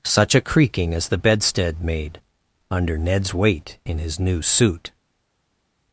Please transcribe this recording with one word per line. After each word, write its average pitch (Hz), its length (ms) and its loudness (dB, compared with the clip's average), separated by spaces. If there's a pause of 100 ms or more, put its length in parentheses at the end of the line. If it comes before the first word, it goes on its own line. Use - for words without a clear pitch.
Such - 320 2
a 131 60 6
creaking 95 520 0
as 82 160 -4
the 95 80 0
bedstead 87 640 0
made, 78 380 -4 (500)
under 90 260 0
Ned's 92 380 -2
weight 92 500 0
in 80 140 -4
his 80 200 -6
new 92 240 0
suit! 90 500 0 (1040)